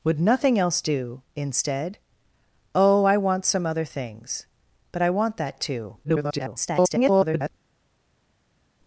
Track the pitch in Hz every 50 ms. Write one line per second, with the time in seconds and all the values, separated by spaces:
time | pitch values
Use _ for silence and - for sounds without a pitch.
0 | _ 160 160 143 170 202 247 262 - 269 247 208 180 175 165 - - 156 147 135
1 | 127 120 120 135 _ _ _ 147 143 139 127 - - 143 135 135 151 180 202 _
2 | _ _ _ _ _ _ _ _ _ _ _ _ _ _ _ 180 196 196 196 202
3 | 196 196 202 208 196 190 185 190 185 - - 185 175 160 160 160 160 - - 147
4 | 127 117 107 110 117 - - - - _ _ _ _ _ _ _ _ _ - 175
5 | 175 175 180 196 220 226 214 - 151 139 - _ - - 135 117 110 98 - -
6 | _ 143 160 151 143 147 - 147 139 117 113 - - - 160 147 180 - - 233
7 | 254 269 196 190 190 160 156 147 139 143 _ _ _ _ _ _ _ _ _ _
8 | _ _ _ _ _ _ _ _ _ _ _ _ _ _ _ _ _